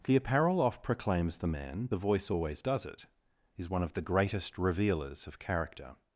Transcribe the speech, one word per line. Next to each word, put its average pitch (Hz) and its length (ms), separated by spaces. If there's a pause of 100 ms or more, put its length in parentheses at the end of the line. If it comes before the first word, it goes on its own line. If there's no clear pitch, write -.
"The 131 120
apparel 151 440
oft 127 240
proclaims 87 540
the 90 100
man;" 78 420
the 101 80
voice 101 340
always 82 300
does 131 260
it - 220 (500)
is 85 120
one 90 140
of 82 100
the - 80
greatest 92 560
revealers 90 720
of 76 120
character. 78 580 (200)